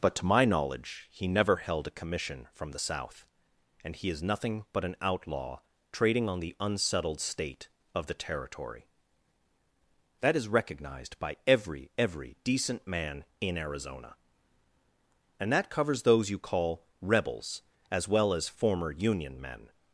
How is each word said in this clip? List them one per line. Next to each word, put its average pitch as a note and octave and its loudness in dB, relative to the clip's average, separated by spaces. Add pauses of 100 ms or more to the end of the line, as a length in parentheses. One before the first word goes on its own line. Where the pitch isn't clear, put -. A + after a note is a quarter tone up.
But F#2+ 4
to - -4
my G#2+ 6
knowledge C#2+ 0
he - -4
never G2 4
held D#2+ -2
a - -8
commission E2 -6
from D#2 -10
the C2 -10
South, - -6 (580)
and F2+ -8
he - -6
is D#2 -2
nothing G#2 -2
but F#2 -2
an F2+ -6
outlaw C#2+ -4 (320)
trading A2+ 2
on F2+ -2
the E2+ -6
unsettled F2+ -2
state - -6 (260)
of E2 -2
the - -6
territory. B1+ -8 (1400)
That D#3 4
is A#2 0
recognized C#2 -2
by D2+ -4 (100)
every G2+ 4
every E2 -2
decent A#3+ -2
man D#2+ -4 (160)
in F2+ 0
Arizona. C2+ -8 (1200)
And G#2 -2
that F3 2
covers D3 0
those A2+ 8
you G2 -2
call E2+ 0 (160)
'Rebels' F#2 0 (300)
as F#2 0
well G#2 6
as E2 0
former F2 0
Union D2+ 0
men." A1+ -12 (240)